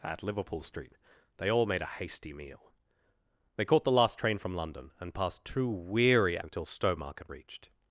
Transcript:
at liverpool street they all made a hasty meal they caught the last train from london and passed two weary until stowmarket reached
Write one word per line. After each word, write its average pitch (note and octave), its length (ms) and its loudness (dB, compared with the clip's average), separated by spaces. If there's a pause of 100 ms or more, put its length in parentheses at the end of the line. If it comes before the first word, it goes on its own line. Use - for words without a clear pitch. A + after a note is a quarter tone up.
at E2 200 -6
liverpool F#2+ 400 -4
street - 300 -12 (440)
they F#2 120 -2
all A#2 160 4
made F#2 160 0
a D#2 40 -6
hasty - 480 -10
meal C#2+ 380 -14 (840)
they G#2 100 0
caught D#3 180 6
the C#3 80 4
last A#2+ 260 6
train A2 200 0
from F#2 180 -4
london D#2 440 -6
and F2 140 -8
passed F#2+ 320 -4
two C3 240 -2
weary G2+ 720 4
until E2+ 240 -8
stowmarket D2+ 680 -4
reached - 420 -18 (200)